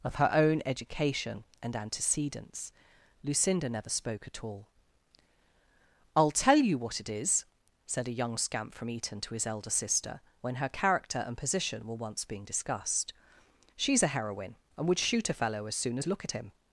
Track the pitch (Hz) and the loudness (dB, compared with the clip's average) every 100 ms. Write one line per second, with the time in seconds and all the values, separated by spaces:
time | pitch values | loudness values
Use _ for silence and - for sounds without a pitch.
0 | 131 - 143 156 156 156 135 127 - - | -4 2 4 6 6 4 0 -4 -6 0
1 | 147 131 113 113 - - 120 117 107 - | 0 0 -4 -8 -12 -10 -6 -6 -6 -2
2 | - - 147 113 - - - _ - - | 0 0 0 -4 -12 -12 -14 _ -20 -20
3 | _ _ 143 143 - 185 139 110 - - | _ _ 0 2 4 2 0 -2 -2 -4
4 | 120 107 - - 113 101 101 _ _ _ | -2 -6 -8 -10 -8 -10 -14 _ _ _
5 | _ _ _ _ _ _ _ _ _ _ | _ _ _ _ _ _ _ _ _ _
6 | _ 156 156 - 254 302 247 139 117 - | _ 4 6 6 8 8 6 2 0 -6
7 | 107 107 131 - - _ _ _ - - | -6 -4 0 0 -2 _ _ _ -6 -4
8 | 123 120 120 113 - 117 110 - 117 117 | -2 -2 -2 -2 -2 -2 -6 -6 -6 -4
9 | - 104 - 113 113 107 107 - 107 - | -6 -6 -6 -4 -2 -4 -2 -2 2 0
10 | 117 127 _ _ 123 123 139 - 196 180 | -2 -12 _ _ -6 -2 -4 2 4 4
11 | - 127 123 120 135 190 - 113 107 113 | 0 -4 -4 -4 -2 0 -2 -6 -8 -6
12 | 110 104 - 101 101 - - 107 - - | -6 -6 -8 -10 -4 -4 -2 -4 0 -2
13 | - - _ - - _ _ - - 262 | -2 -10 _ -20 -20 _ _ -4 2 4
14 | 170 135 107 101 98 - _ - 160 180 | 4 0 -4 -6 -10 -12 _ -2 2 2
15 | - 233 - - 113 107 107 - 127 120 | 2 0 0 0 0 0 -4 -2 0 0
16 | 160 196 - 110 98 _ _ | -2 -2 -4 -6 -8 _ _